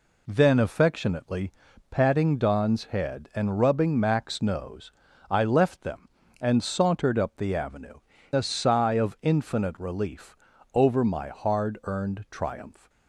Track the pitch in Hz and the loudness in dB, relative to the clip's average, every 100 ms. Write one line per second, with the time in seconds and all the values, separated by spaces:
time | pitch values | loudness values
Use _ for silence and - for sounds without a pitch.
0 | _ _ - 104 143 127 110 - 160 - | _ _ -6 4 6 6 2 2 2 2
1 | 107 82 - 90 95 _ _ - _ - | -4 -4 -4 -6 -6 _ _ -20 _ 2
2 | 131 143 160 139 113 104 107 113 - 101 | 2 4 2 2 2 2 2 0 -2 -6
3 | 73 67 76 107 104 98 127 143 165 139 | -4 -8 -10 -4 -2 2 2 2 0 2
4 | 107 113 - - 104 82 65 65 - _ | 2 0 -4 -4 -2 -2 -8 -18 -20 _
5 | _ _ - 101 110 135 180 - - 67 | _ _ -4 0 2 2 2 -2 -12 -12
6 | _ _ _ _ 123 120 - - 180 170 | _ _ _ _ 0 0 0 0 0 2
7 | 139 113 95 - 101 87 76 69 76 67 | 0 0 -2 -4 -4 -4 -6 -12 -18 -20
8 | _ _ _ - 117 - 131 117 117 113 | _ _ _ -4 -2 -2 2 2 2 0
9 | 110 - 156 160 - 117 95 85 92 90 | -2 -2 0 0 0 -4 -4 -6 -8 -6
10 | 101 78 - _ _ _ _ 127 135 123 | -6 -8 -20 _ _ _ _ 2 2 4
11 | 117 82 71 - 107 104 107 107 - 98 | 0 -2 -8 -6 -4 -2 -4 -6 -8 -6
12 | 98 98 104 - - - - _ _ _ | -4 -8 -12 -8 -8 -8 -16 _ _ _